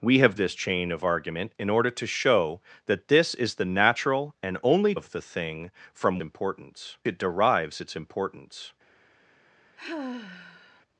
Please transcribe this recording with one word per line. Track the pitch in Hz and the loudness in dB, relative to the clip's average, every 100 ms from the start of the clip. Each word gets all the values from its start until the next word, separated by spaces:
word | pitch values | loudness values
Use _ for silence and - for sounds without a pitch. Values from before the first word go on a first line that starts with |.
We | 110 131 | 6 6
have | 127 | 6
this | 95 92 | 4 -2
chain | - - 90 87 | -2 -4 -2 -2
of | 82 | -2
argument | 90 85 85 80 107 - | 0 -2 -4 -6 -8 -4
in | 101 | 0
order | 110 120 | 2 0
to | 120 113 | -2 -8
show | - 139 110 80 85 _ - - | -2 2 4 2 -6 _ -14 -2
that | 101 - | -2 4
this | 151 165 | 4 4
is | - 117 | -4 -6
the | - | -4
natural | 92 92 107 120 143 135 147 _ | -2 4 4 4 -2 -2 -4 _
and | 95 92 | -8 -2
only | 123 175 208 | 2 4 2
of | 196 - | -2 -8
the | 87 | -12
thing | - 92 80 78 85 _ - | -8 -8 -6 -8 -12 _ -20
from | - 104 92 | -2 0 0
importance | 80 - 98 - 69 - - - | -6 -6 -6 -6 -14 -18 -20 -6
it | 120 90 | -6 -2
derives | 95 87 117 101 78 - | -4 2 2 2 -2 -10
its | 85 85 | -12 -12
importance. | 78 104 95 - 65 - - _ _ _ _ _ _ _ _ _ _ - - 320 262 247 202 180 175 170 _ _ _ | -10 -6 -6 -8 -20 -20 -20 _ _ _ _ _ _ _ _ _ _ -18 -12 -10 -8 -10 -14 -18 -20 -20 _ _ _